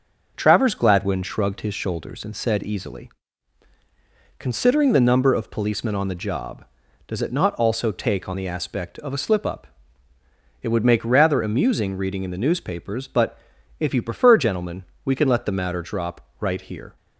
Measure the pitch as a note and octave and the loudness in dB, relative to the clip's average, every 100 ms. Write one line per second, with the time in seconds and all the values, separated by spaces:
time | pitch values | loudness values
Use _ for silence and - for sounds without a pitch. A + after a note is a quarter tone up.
0 | _ _ _ - D3+ F3+ B3+ - A2+ G2+ | _ _ _ 0 4 6 4 2 4 4
1 | G2 F#2+ F#2 - G2+ G2+ A2 - G2 E2+ | 2 -2 -2 -2 -2 -2 -6 -4 -4 -4
2 | G2 F#2 G#2+ G#2 A#2+ G#2 - G2+ D2 B1+ | -8 -12 -12 -6 -2 -2 -2 -6 -6 -14
3 | B1+ _ _ _ _ _ _ _ _ _ | -16 _ _ _ _ _ _ _ _ _
4 | _ _ _ _ B2+ A#2 B3 D4 C#4+ E3 | _ _ _ _ -6 2 2 4 4 6
5 | B2 B2+ C3+ G#2+ G#2+ - G#2 G#2 A2+ G2+ | 6 4 4 0 -2 -4 -4 -2 -4 -2
6 | G2 F2 G2+ D#2+ A#1+ - - _ _ _ | -4 -4 -4 -4 -6 -12 -20 _ _ _
7 | - G#2+ A2+ C3+ F#3+ - A#2 A2 A2+ G2+ | -10 -6 -2 0 0 2 0 0 -4 -2
8 | B2 G2 - F#2 F#2 F2 - G2+ F2 - | -2 -2 -2 -6 -4 -6 -6 -8 -8 -10
9 | D3 C3+ - G#3+ F#2 E2 - _ _ _ | -8 -8 0 0 0 -8 -16 _ _ _
10 | _ _ _ _ _ _ A#2 A2+ A#2 A#2 | _ _ _ _ _ _ -2 2 4 2
11 | A#2 B2+ D#3 C#3 G#2 A2 A#3 D#3+ G2 F#2+ | 4 4 4 2 0 0 0 0 -2 -2
12 | F#2+ F#2+ F#2 F2+ B2+ F3 - F2 - A2 | -4 -4 -4 -2 -2 -2 -4 -8 -6 -8
13 | C#3 A#2+ A2+ - _ _ _ - D3 B2+ | -2 0 0 -4 _ _ _ -6 -2 -2
14 | A2 A2+ B3 G#3+ A#2+ F#2 F2 F2 - _ | -4 2 6 6 4 -2 -6 -10 -12 _
15 | - C3+ C3+ A#2+ - G2 F2+ F2+ E2 G2 | -4 0 2 2 0 -2 -2 -4 -4 -4
16 | F2 - - _ G2+ F2+ - D#2+ G#1+ _ | -6 -8 -20 _ -4 -4 -6 -12 -12 _
17 | _ | _